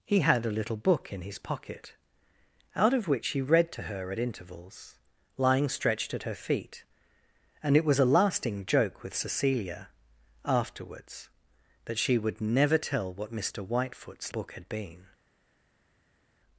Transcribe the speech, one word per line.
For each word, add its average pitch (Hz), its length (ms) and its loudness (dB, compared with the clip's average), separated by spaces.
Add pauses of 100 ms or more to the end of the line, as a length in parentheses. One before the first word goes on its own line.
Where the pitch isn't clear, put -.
He 202 140 4
had 131 260 4
a 110 60 0
little 107 260 -2
book - 360 0
in 92 80 -6
his 95 180 -10
pocket, - 540 -10 (800)
out 214 180 4
of 226 140 0
which 135 220 0
he 135 120 -2
read 165 320 4
to 110 100 -10
her 92 280 -6
at 101 80 -2
intervals, 92 760 -8 (420)
lying 131 320 2
stretched - 440 -2
at 120 100 -6
her 110 120 -4
feet, - 480 -4 (800)
and 147 140 6
it 156 80 6
was 139 140 4
a 135 60 8
lasting 123 600 2
joke 120 380 2
with - 120 -8
Cecilia, 98 760 -2 (540)
afterwards, 113 840 -4 (560)
that 117 140 -4
she 123 180 4
would 107 240 0
never 135 360 4
tell 101 360 -2
what 104 180 -8
Mister 110 300 -6
Whitefoot's 120 720 -6
book - 240 -6
had 87 140 -14
been. 92 400 -10 (1500)